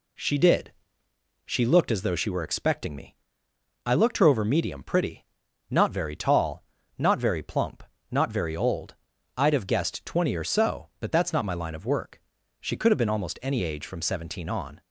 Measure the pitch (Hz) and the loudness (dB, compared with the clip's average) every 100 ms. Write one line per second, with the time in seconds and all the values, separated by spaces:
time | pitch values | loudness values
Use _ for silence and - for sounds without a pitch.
0 | _ - - 143 175 - - _ _ _ | _ -8 -2 4 6 4 0 _ _ _
1 | _ _ _ _ - - 117 170 - 104 | _ _ _ _ -6 0 4 4 4 -2
2 | 98 87 - 90 80 - 156 151 85 71 | 0 0 0 -2 -2 -2 -2 -2 -6 -8
3 | - _ _ _ _ _ _ _ - 131 | -14 _ _ _ _ _ _ _ 0 2
4 | 233 - 170 117 107 151 113 69 - 185 | 2 6 6 6 2 0 0 -8 -2 -2
5 | 107 - _ _ _ _ _ 135 196 95 | -2 -8 _ _ _ _ _ 0 0 0
6 | 80 76 135 139 80 71 _ _ _ - | -4 -2 2 4 2 -4 _ _ _ -2
7 | 156 196 120 85 73 143 90 - - _ | 0 2 2 0 -2 -2 -2 -6 -20 _
8 | _ 127 151 104 82 80 120 85 80 - | _ -2 0 0 -2 0 0 -2 -6 -18
9 | _ _ _ - 147 143 98 104 - - | _ _ _ 0 2 2 0 0 0 -8
10 | - 165 165 87 78 - 220 69 - _ | -4 -2 0 -2 -2 0 0 -2 -12 _
11 | 107 160 180 151 104 87 82 80 104 135 | -2 0 0 -2 -2 -4 -4 -4 -2 -2
12 | - - _ _ _ _ - 113 226 156 | -4 -18 _ _ _ _ -6 0 2 2
13 | 107 107 90 - 131 135 85 76 - 87 | 2 0 -4 -6 -4 -2 -2 -4 -8 -6
14 | - 90 85 - 82 104 69 76 _ | -4 -4 -6 -8 -4 -4 -6 -14 _